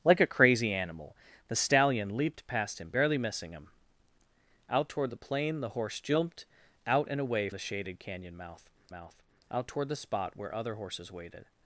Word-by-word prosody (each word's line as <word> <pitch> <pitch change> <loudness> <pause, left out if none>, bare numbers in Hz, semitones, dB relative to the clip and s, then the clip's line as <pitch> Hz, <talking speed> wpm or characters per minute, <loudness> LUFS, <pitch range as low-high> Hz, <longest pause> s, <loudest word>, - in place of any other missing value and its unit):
Like 175 +2 +8
a 190 - +8
crazy 125 -6 +7
animal 80 -6 -5 0.3
the 115 - -5
stallion 125 -5 +4
leaped 150 +5 -2
past 110 -4 -2
him, 85 - -12
barely 145 - +3
missing 110 -9 -4
him. 75 -3 -15 1.0
Out 150 - +2
toward 140 -3 -2
the 120 - -11
plain 150 +3 -2
the - - -5
horse 110 -5 -5
jumped, 165 +4 -1 0.4
out 135 +4 +3
and 140 0 -3
away 115 -7 -1
the 95 - -10
shaded 95 -2 -6
canyon 90 -3 -11
mouth 85 -2 -15 0.2
mouth, - - -17 0.3
out 125 0 -3
toward 145 -1 -4
the 150 - -2
spot 145 - -4
where 100 -1 -9
other 115 0 -5
horses 95 -4 -9
waited. 85 -1 -14
115 Hz, 180 wpm, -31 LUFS, 95-140 Hz, 1.0 s, Like